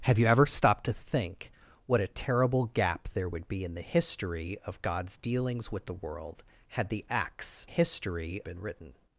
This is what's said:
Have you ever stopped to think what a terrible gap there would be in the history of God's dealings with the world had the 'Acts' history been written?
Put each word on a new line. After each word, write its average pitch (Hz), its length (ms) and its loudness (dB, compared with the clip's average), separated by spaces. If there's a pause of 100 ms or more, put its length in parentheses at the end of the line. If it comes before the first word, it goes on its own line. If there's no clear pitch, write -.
Have 123 120 6
you 113 80 4
ever 117 220 8
stopped - 380 4
to 117 80 0
think - 580 -4 (340)
what 120 160 4
a 95 60 0
terrible 127 580 2
gap 95 440 0
there 90 200 -2
would 85 180 -6
be 95 160 -4
in 87 120 -6
the 85 80 -8
history 90 840 -2
of - 160 -8
God's 92 340 -4
dealings 123 560 -2
with 101 140 -6
the - 80 -8
world 78 500 -8 (260)
had 104 200 -2
the 104 180 -4
'Acts' - 600 -2
history 87 760 -2
been 87 160 -10
written? 85 380 -12 (220)